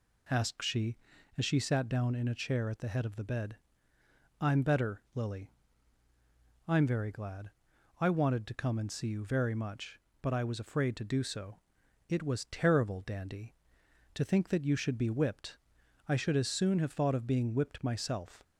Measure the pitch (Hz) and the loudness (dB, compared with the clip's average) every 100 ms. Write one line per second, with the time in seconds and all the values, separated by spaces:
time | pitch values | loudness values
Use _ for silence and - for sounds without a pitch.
0 | _ _ - 127 110 - - 120 110 117 | _ _ -2 0 0 -4 -2 0 -2 -4
1 | _ - _ - 123 135 - 135 120 127 | _ -20 _ -4 0 0 2 0 0 0
2 | 123 120 120 120 - 127 110 110 120 123 | 0 0 0 -2 -2 0 0 -4 -4 -2
3 | 113 104 101 120 107 107 _ _ _ _ | -4 -6 -4 -4 -4 -10 _ _ _ _
4 | _ _ _ _ 147 143 135 143 117 101 | _ _ _ _ 2 4 4 2 0 -4
5 | _ 127 110 98 98 _ _ _ _ _ | _ -6 -4 -6 -12 _ _ _ _ _
6 | _ _ _ _ _ _ - 165 139 117 | _ _ _ _ _ _ 2 4 6 2
7 | 107 101 101 95 104 _ _ _ _ _ | -2 -6 -10 -10 -14 _ _ _ _ _
8 | 175 160 143 123 107 - 127 113 107 - | 2 4 4 2 -2 -2 0 0 -2 -4
9 | 117 107 101 131 120 110 107 98 - - | -4 -4 -2 0 2 0 -4 -8 -14 -16
10 | _ _ 135 123 120 113 110 151 131 - | _ _ -2 -2 -2 -4 -4 0 0 -2
11 | 104 131 127 110 98 107 _ _ _ _ | -2 0 -2 -6 -10 -16 _ _ _ _
12 | _ 170 151 123 - - 170 156 107 95 | _ -2 0 -4 -4 2 6 6 4 -4
13 | 98 101 95 101 113 _ _ _ _ _ | -6 -6 -6 -10 -12 _ _ _ _ _
14 | _ - 147 190 180 180 143 139 - 117 | _ -4 2 2 2 0 2 0 0 0
15 | 117 113 143 - - - _ _ _ _ | 0 2 0 -2 -16 -18 _ _ _ _
16 | - 139 - 139 123 - 190 190 151 - | -2 0 2 0 0 0 2 2 0 0
17 | 143 131 117 131 117 117 147 - 127 113 | 2 2 0 0 2 0 -2 -4 -4 -4
18 | - 113 87 - _ | -4 -4 -6 -18 _